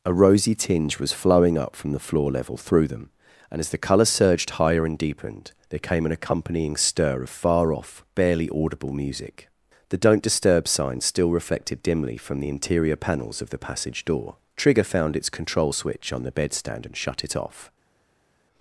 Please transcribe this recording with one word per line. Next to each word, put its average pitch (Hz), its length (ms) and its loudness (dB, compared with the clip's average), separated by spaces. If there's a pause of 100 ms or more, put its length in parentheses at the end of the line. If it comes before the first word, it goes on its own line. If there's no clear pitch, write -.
A 90 100 0
rosy 98 420 6
tinge 80 420 0
was 71 140 -4
flowing 87 480 6
up 65 160 -6
from 73 160 -6
the 71 80 -4
floor 71 320 -2
level 64 260 -6
through 80 300 2
them, 65 240 -10 (400)
and 78 80 -6
as 80 100 -4
the - 80 -6
color 101 280 4
surged - 520 2
higher 82 260 2
and 80 140 -4
deepened, 60 540 -8 (180)
there 78 160 -8
came 82 220 0
an 78 40 0
accompanying 80 640 -2
stir 71 460 0
of 64 80 -10
far 85 460 2
off, - 320 -10 (100)
barely 87 400 2
audible 76 380 -4
music. 69 560 -8 (400)
The 87 100 -2
don't 107 240 6
disturb 90 460 2
sign 65 320 -2
still 87 320 0
reflected - 500 -4
dimly 76 340 -2
from 69 220 -8
the 71 120 -4
interior 78 460 0
panels 64 460 -4
of - 80 -10
the - 80 -8
passage - 460 -10
door. 71 320 -4 (200)
Trigger 113 280 4
found 78 320 0
its - 140 -4
control 78 440 -2
switch - 400 -6
on 62 120 -6
the 64 80 -6
bedstand 64 520 -6
and - 120 -16
shut - 280 -8
it - 100 -10
off. - 360 -8 (920)